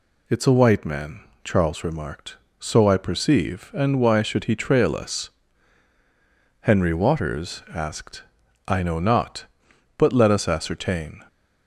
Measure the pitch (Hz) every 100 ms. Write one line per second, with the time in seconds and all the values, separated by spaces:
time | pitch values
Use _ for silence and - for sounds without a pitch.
0 | _ _ _ 113 139 127 123 104 82 71
1 | 73 117 - _ - 98 80 76 85 80
2 | 73 - - - _ _ - 120 104 95
3 | - 90 - 135 - 90 - 202 139 135
4 | 117 110 107 107 - 110 - 131 92 53
5 | - - - _ _ _ _ _ _ _
6 | _ _ _ _ _ _ - 101 87 82
7 | 107 156 82 65 87 - - 85 78 -
8 | - - _ _ _ _ - 92 87 82
9 | 95 117 - - - _ _ _ _ -
10 | 147 127 107 104 - 80 - 85 - 87
11 | 78 - - _ _ _